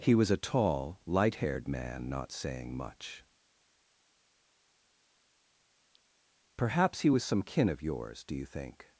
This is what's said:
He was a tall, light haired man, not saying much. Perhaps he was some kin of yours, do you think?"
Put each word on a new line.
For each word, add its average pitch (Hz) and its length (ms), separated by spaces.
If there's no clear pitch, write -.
He 123 140
was 110 160
a 95 60
tall, 80 680
light 98 300
haired 67 320
man, 62 420
not 67 220
saying 64 440
much. - 480
Perhaps 151 440
he 151 100
was 131 120
some 104 200
kin 123 260
of 71 140
yours, 58 420
do - 100
you 67 120
think?" 65 400